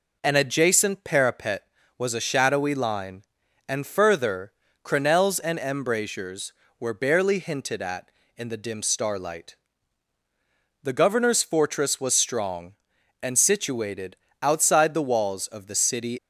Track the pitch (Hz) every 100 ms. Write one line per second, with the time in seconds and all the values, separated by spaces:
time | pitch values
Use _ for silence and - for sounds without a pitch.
0 | _ _ 147 143 131 156 170 185 202 196
1 | - 147 127 - 113 98 _ _ _ _
2 | 123 113 - 135 131 143 147 139 117 104
3 | 95 95 _ _ _ _ - 135 135 -
4 | 214 185 120 92 98 _ _ _ - 143
5 | 143 170 196 175 151 165 135 139 127 110
6 | 107 - 92 95 - _ _ _ 117 107
7 | 131 170 196 202 165 143 - 107 92 90
8 | _ _ _ - 117 113 110 107 - -
9 | 110 101 90 85 - _ _ _ _ _
10 | _ _ _ _ _ _ _ _ 139 131
11 | 170 226 240 233 - 160 147 - 139 -
12 | 131 - - 117 101 87 87 _ _ _
13 | _ _ 127 123 - 202 - 120 104 98
14 | 92 - _ _ 139 156 - 160 160 156
15 | 135 117 101 98 - 110 98 101 - 123
16 | 117 123